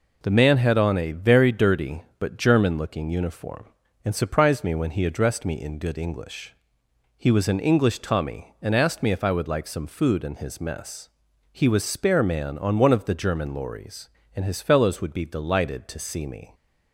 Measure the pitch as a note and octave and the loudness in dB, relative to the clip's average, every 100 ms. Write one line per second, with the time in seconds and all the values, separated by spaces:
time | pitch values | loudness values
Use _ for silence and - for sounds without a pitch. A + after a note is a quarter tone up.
0 | _ _ G#2 G#2 C3+ C#3 A#2+ A2 G#2 F#2+ | _ _ 2 6 6 6 4 4 4 2
1 | D#2+ D#2+ G#2 B2 B2+ G#2+ G#2 F2+ C#2 D#2+ | -2 -2 4 6 6 4 2 2 -2 -8
2 | - _ E2+ - B2 A#2 G2 D#2+ D#2 D#2+ | -14 _ -8 0 4 6 4 0 -6 -6
3 | D#2 F2 F2 - - - - _ _ _ | -4 -2 -4 -6 -14 -14 -20 _ _ _
4 | A2+ - - - D3+ C#3 F2+ D#2+ E2 F#2+ | -6 -4 0 2 2 2 -2 -2 -2 -2
5 | F2 E2 A2+ - F#2+ D#2 D2+ D2+ E2+ D2+ | -2 0 -2 -2 -6 -6 -8 -8 -6 -6
6 | E2+ A#1+ - - - _ _ _ _ _ | -8 -8 -12 -16 -18 _ _ _ _ _
7 | _ _ B2 G#2+ G2 G2 - D#3+ C3 - | _ _ 2 2 2 0 2 2 2 0
8 | - G#2+ D2 A1 - _ A2 A2 D#3 - | -2 -2 -2 -10 -18 _ -2 0 0 -2
9 | A2 F#2 G2+ F2 D#2+ D#2 - E2 D2 - | -2 0 0 -2 -2 -6 -6 -10 -10 -2
10 | D3 F2+ D2 C#2+ C#2+ - D#2+ C#2 - - | 0 0 -2 -8 -12 -8 -8 -8 -12 -18
11 | - _ _ _ _ - C3+ G#2+ - - | -20 _ _ _ _ -2 2 2 -2 -4
12 | G3 F3+ G2+ D#2+ C#2+ D2 G2+ G#2+ C3+ A#2+ | 0 2 2 -2 -4 -4 -2 2 4 2
13 | - F2 G2 E2 D2 C#2+ C2 G#1+ G1+ - | 0 -4 -2 -2 -4 -6 -8 -10 -16 -20
14 | - _ _ - F#2+ F2+ - C#3+ G#2+ F2 | -20 _ _ -8 -6 -6 2 4 4 0
15 | E2+ F2+ D#2+ D#2 D#2 F#2+ D#2+ C2 - - | -6 -6 -6 -8 -2 0 0 -6 -12 -16
16 | - E2 C#2+ G#1+ - _ _ _ _ | -10 -8 -8 -12 -18 _ _ _ _